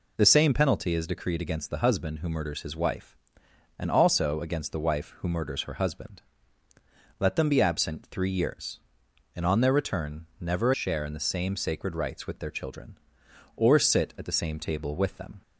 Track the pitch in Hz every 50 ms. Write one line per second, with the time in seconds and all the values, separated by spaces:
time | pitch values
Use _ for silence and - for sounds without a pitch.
0 | _ _ _ - 107 - - 151 160 151 120 - - 139 110 - - 87 85 82
1 | 80 85 90 - - 92 85 80 87 87 82 78 - - - 76 117 127 113 82
2 | 80 78 78 76 80 82 80 80 78 76 73 - - 76 78 80 85 82 - -
3 | - - _ _ _ _ _ - _ _ _ _ _ _ _ - - - 73 123
4 | 160 180 - - 80 73 76 78 78 78 85 80 76 - - 80 76 80 76 76
5 | 76 - - - - 87 85 85 78 69 71 67 - - 76 - 95 90 - -
6 | - - 101 - _ _ _ _ _ _ _ _ _ _ _ - _ _ _ _
7 | _ _ _ _ 98 95 - - 156 151 147 135 107 87 82 - - 92 78 73
8 | - _ - 95 92 95 95 92 85 - - - - - - - _ _ _ _
9 | _ _ _ _ _ _ _ 85 85 87 98 110 127 131 135 147 143 - - 87
10 | 78 76 76 80 80 _ _ _ 90 85 87 90 110 123 131 - - 95 82 76
11 | 76 73 76 76 - - - 90 90 95 98 - - 82 80 - - 95 82 82
12 | 76 67 - - - - 78 _ - 78 - - - 67 64 - 62 - - _
13 | _ _ _ _ _ _ - - - _ _ - 113 117 143 147 - - - 98
14 | 80 - - - 80 - 87 - 87 80 78 80 - - 80 76 76 73 73 80
15 | 95 95 - - - - - 98 _ _ _